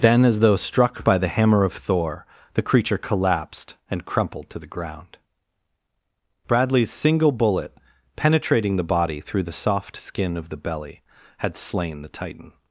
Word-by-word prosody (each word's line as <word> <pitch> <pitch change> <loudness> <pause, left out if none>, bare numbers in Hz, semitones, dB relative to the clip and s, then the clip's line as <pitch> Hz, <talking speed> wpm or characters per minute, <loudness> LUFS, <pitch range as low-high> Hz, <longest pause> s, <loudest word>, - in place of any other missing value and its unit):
Then, 120 +2 +7
as 115 -4 +4
though 110 -2 +6
struck 125 +5 +2
by 95 - +4
the 90 - 0
hammer 105 +2 +4
of 95 - 0
Thor, 85 -6 -3 0.3
the - - +1
creature - - +2
collapsed 95 -5 -2
and - - -5
crumpled - - -3
to - - -10
the - - -15
ground. 85 0 -10 1.3
Bradley's 125 -1 +3
single 155 +2 +3
bullet, 110 -7 -1 0.4
penetrating 115 -10 +2
the 90 -1 -3
body 85 -4 0
through 95 +4 -3
the 85 - -8
soft 100 +5 -1
skin 90 -3 -4
of 80 0 -9
the 80 - -8
belly, 75 -1 -8 0.3
had - - -4
slain 80 -4 -2
the 75 - -13
Titan. - - -11
95 Hz, 160 wpm, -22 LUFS, 85-115 Hz, 1.3 s, Then